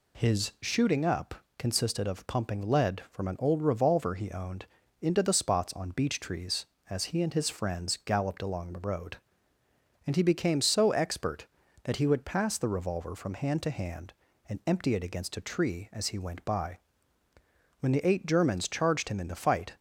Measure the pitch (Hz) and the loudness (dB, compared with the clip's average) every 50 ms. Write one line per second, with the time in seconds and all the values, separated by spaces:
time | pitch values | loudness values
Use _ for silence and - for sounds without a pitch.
0 | _ _ _ - - 117 107 98 98 - _ _ - - - - 240 214 160 139 | _ _ _ 2 4 4 4 4 0 -4 _ _ -6 -2 2 2 4 4 4 2
1 | 151 170 135 - - _ - - _ _ _ - - 120 - - 120 113 - - | 4 2 0 0 -2 _ -14 -18 _ _ _ -2 -2 0 0 2 0 0 0 -2
2 | 104 98 92 - - - - 127 110 - 104 101 101 104 131 151 127 95 92 92 | -2 -2 -4 -6 -8 -4 -2 -2 -2 -2 -4 -4 0 2 4 4 4 2 0 -4
3 | - - - - 98 92 90 - 120 143 160 156 151 156 123 110 127 151 175 165 | -12 -14 -8 -4 -4 -4 -2 0 2 2 2 2 2 0 2 4 4 4 4 4
4 | - - 95 95 104 92 92 92 92 92 92 92 - _ _ _ _ _ _ _ | 2 -2 -2 -2 -6 -6 -6 -6 -6 -6 -8 -10 -12 _ _ _ _ _ _ _
5 | - 160 180 196 190 196 185 - - - 98 90 90 - - 98 92 90 90 - | -2 2 2 4 4 4 2 2 4 4 2 2 2 -2 -8 -8 -8 -4 0 0
6 | 135 143 - - - - 92 85 90 87 - - - _ _ _ _ - 98 92 | 0 0 0 -4 -4 -6 -6 -6 -4 -4 -4 -4 -6 _ _ _ _ -8 -6 -4
7 | - - - 170 175 165 - 160 151 - - - 107 98 90 87 87 90 - - | -4 -2 0 0 0 2 0 0 -2 -2 -4 -2 -2 -2 -2 -2 -2 -4 -4 -4
8 | _ - 107 104 98 95 92 - 98 98 95 87 87 87 87 90 92 101 95 87 | _ 0 2 2 2 0 -4 -4 -4 -4 -4 -4 -6 -8 -10 -6 -4 -4 -4 -4
9 | 87 - - - _ _ _ _ _ _ _ _ _ _ _ _ _ _ _ _ | -6 -10 -14 -16 _ _ _ _ _ _ _ _ _ _ _ _ _ _ _ _
10 | _ - 135 175 180 175 165 - - 175 160 143 - - - 208 220 214 - - | _ 0 2 4 4 4 2 2 2 2 2 4 2 2 4 4 4 4 4 2
11 | 160 - - - - 87 73 - - _ _ _ _ _ _ - _ - 120 - | 0 -2 -4 -4 -2 -4 -4 -4 -14 _ _ _ _ _ _ -10 _ -4 0 2
12 | 143 143 147 131 - - - 185 214 220 - - - 113 98 92 87 92 85 85 | 4 4 4 2 0 -4 -2 -2 0 0 -2 -2 0 0 0 0 -2 -2 -4 -4
13 | 82 82 92 - - 98 98 - 139 139 147 160 - 156 139 - 95 87 85 85 | -6 -8 -10 -8 -6 -8 -6 -2 -2 -2 -2 0 -2 -4 -4 -4 -6 -6 -6 -8
14 | 85 - - _ _ _ _ _ _ - 107 - _ 156 180 180 - 139 113 92 | -12 -14 -18 _ _ _ _ _ _ -8 -8 -4 _ 0 0 2 2 0 0 0
15 | 87 90 - 90 90 - - - - - - - 170 120 85 85 98 - - 110 | 0 -4 -6 -6 -6 -6 -8 -8 -10 -6 -2 -2 0 0 -2 -6 -10 -10 -8 -6
16 | 101 - - 101 90 90 85 - _ - 107 98 80 82 87 - _ _ _ _ | -6 -4 -4 -4 -6 -6 -8 -6 _ -2 -2 -2 -2 -4 -8 -14 _ _ _ _
17 | _ _ _ _ _ _ _ - _ _ _ _ _ _ _ _ - 131 131 139 | _ _ _ _ _ _ _ -20 _ _ _ _ _ _ _ _ 0 2 2 4
18 | - 180 196 - - 156 160 170 175 139 98 90 - - - - 160 165 160 147 | 4 4 4 4 2 2 4 4 6 4 2 0 -2 -4 -2 2 2 2 2 2
19 | - - 107 98 90 85 87 - - 151 123 85 - - - _ | 0 -4 -4 -4 -4 -6 -6 0 2 2 2 2 0 -10 -14 _